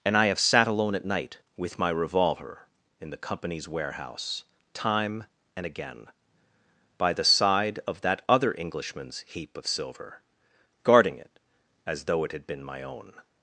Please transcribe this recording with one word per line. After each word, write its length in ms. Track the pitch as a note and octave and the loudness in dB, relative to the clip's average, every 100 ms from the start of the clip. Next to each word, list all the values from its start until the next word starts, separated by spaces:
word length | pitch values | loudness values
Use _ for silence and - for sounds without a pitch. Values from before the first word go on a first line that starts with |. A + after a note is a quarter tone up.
"And 140 | G2+ G#2+ | 2 4
I 100 | G#2+ | 4
have 120 | F#2+ | 2
sat 280 | - B2 A#2 | 4 4 4
alone 280 | G#2+ G#2+ | 2 0
at 100 | G2 | -2
night 320 | F#2+ F#2+ C#2 - _ - | -2 -4 -4 -14 _ -8
with 200 | F2+ - | -8 -2
my 120 | F2 | -2
revolver 760 | E2 D#2+ F2+ F2 D2 B1+ - - _ _ _ | 0 0 2 2 0 -8 -18 -20 _ _ _
in 120 | D#2+ | -12
the 60 | D2 | -10
Company's 500 | - G2+ F2+ E2 D#2 | -8 -6 -6 -8 -6
warehouse 760 | D#2+ C#2+ C#2 B1+ A#1 - - - _ _ | -6 -6 -8 -12 -10 -10 -10 -12 _ _
time 520 | - A2+ G#2+ G#2+ G#2+ A2 _ _ | -4 0 0 -2 -6 -12 _ _
and 100 | - | -10
again 420 | F2 D2 C2+ A#1 - _ _ _ _ _ _ _ _ _ | -8 -8 -12 -14 -20 _ _ _ _ _ _ _ _ _
by 160 | F2+ | 0
the 120 | E2+ | 2
side 540 | - - G2+ G2 G#2+ G#2 - | 4 6 6 4 0 -4 -8
of 140 | E2+ | -2
that 200 | F#2 F#2+ - | -2 0 4
other 240 | B2+ B2+ - | 4 4 -2
Englishman's 680 | E2+ D#2 - D2+ C2 - - | -6 -6 -8 -12 -12 -14 -12
heap 300 | E2+ D#2 C#2 | -12 -10 -8
of 100 | - | -6
silver, 540 | - C2+ B1+ - - _ _ _ _ _ _ | -6 -6 -10 -16 -16 _ _ _ _ _ _
guarding 340 | - A#2+ F#2+ C2 | 8 8 8 -2
it 220 | - _ _ _ _ _ - | -18 _ _ _ _ _ -8
as 180 | D2+ | -6
though 180 | C#2+ E2+ | -2 0
it 80 | D2+ | 0
had 140 | D2+ C#2 | -6 -10
been 160 | C#2+ | -10
my 200 | C2+ C2+ | -10 -12
own." 300 | C2+ C2+ G2+ - _ _ | -12 -14 -16 -20 _ _